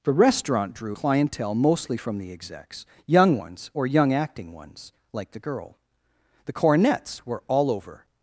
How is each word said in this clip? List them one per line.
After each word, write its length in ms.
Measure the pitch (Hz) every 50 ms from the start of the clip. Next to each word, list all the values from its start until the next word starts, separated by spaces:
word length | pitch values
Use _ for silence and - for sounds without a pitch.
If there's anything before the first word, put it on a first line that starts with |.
| _
The 80 | 147
restaurant 600 | 135 156 214 262 247 - - - 127 107 101 95 120
drew 240 | - 113 107
clientele 600 | 104 - - 143 135 139 147 143 - - 117 104 107
mostly 420 | 113 131 151 170 156 - - 127
from 220 | 113 - - 101 101
the 140 | 95 90
execs, 520 | 90 82 - - 87 73 - _ - - - _ _ _ _
young 320 | - 156 180 185 190 147
ones 340 | 104 85 82 90 - - -
or 140 | _ 151 131
young 260 | 127 135 156 147 135
acting 380 | 131 139 156 151 _ - 92 82
ones, 400 | 85 80 76 73 64 - - - _ _ _ _
like 180 | - 110 95 _
the 80 | _ 110
girl. 380 | - 151 139 110 85 95 _ _ _ _ _ _ _ _ _ _ _ _ _ _ _
The 60 | -
coronets 720 | - - - 160 147 156 208 285 - - _ - - - _
were 200 | 123 120 98 _
all 240 | - 131 139 143 139
over. 340 | 117 98 - 90 78 - _ _ _ _